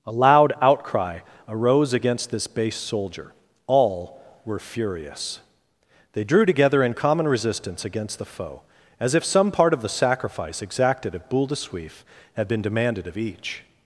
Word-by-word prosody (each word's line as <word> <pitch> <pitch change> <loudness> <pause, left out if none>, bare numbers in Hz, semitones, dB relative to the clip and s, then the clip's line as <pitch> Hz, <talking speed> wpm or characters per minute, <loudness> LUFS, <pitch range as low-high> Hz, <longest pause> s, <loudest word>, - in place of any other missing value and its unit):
A 110 - -9
loud 140 +5 +7
outcry 135 +2 +2 0.3
arose 125 +5 +2
against 120 0 -1
this 110 -3 -3
base 110 -1 -3
soldier. 100 -5 -7 0.3
All 105 -10 +1 0.2
were - - -6
furious. 90 -10 -7 0.7
They 105 - -3
drew 190 - +5
together 140 -7 +4
in 120 -1 +1
common 155 +5 +1
resistance 110 -8 -2
against 110 0 -7
the - - -8
foe, - - -12 0.4
as 120 +6 0
if 165 - +3
some 195 +1 +3
part 170 -3 +4
of 150 - 0
the 105 - -5
sacrifice 130 +3 -2
exacted 130 0 -1
of - - -13
Boule 135 +2 0
de 145 - -4
Suif 90 - -10 0.3
had 110 -2 -3
been 115 0 -2
demanded 110 -2 -2
of 90 +3 -11
each. 110 -5 -7
120 Hz, 160 wpm, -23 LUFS, 105-140 Hz, 0.7 s, loud